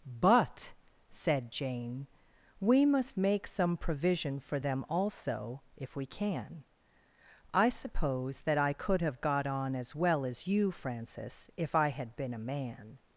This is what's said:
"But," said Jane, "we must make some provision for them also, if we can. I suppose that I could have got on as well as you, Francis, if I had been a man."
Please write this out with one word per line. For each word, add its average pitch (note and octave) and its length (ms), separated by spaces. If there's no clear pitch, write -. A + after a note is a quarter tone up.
"But," F3+ 680
said C3 400
Jane, B2+ 560
"we C4 280
must C#4 300
make G3 280
some F3 320
provision D3+ 600
for C#3 200
them C3+ 300
also, C3+ 720
if - 180
we C3+ 120
can. D#3 580
I G3+ 160
suppose C#3 760
that D3+ 140
I C#3+ 160
could F3+ 320
have C#3+ 180
got C#3+ 280
on C3+ 260
as B2+ 220
well D#3+ 280
as B2+ 220
you, G3 240
Francis, A#2 840
if E3 180
I D3+ 140
had B2 260
been B2+ 200
a A2+ 40
man." A#2+ 640